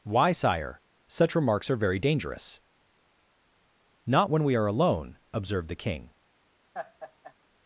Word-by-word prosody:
"Why, 120 Hz, +12 st, +4 dB
sire, 85 Hz, -, 0 dB, 0.3 s
such 170 Hz, -1 st, +2 dB
remarks 110 Hz, -11 st, +1 dB
are 135 Hz, -, +2 dB
very 95 Hz, -4 st, 0 dB
dangerous." 140 Hz, -2 st, -2 dB, 1.5 s
"Not -, -, +4 dB
when 155 Hz, 0 st, +2 dB
we 135 Hz, -3 st, +2 dB
are 110 Hz, -2 st, +2 dB
alone," 100 Hz, -10 st, 0 dB, 0.2 s
observed 95 Hz, -5 st, -4 dB
the 85 Hz, -, -8 dB
king. -, -, -7 dB
110 Hz, 120 wpm, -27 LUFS, 95-150 Hz, 1.5 s, Why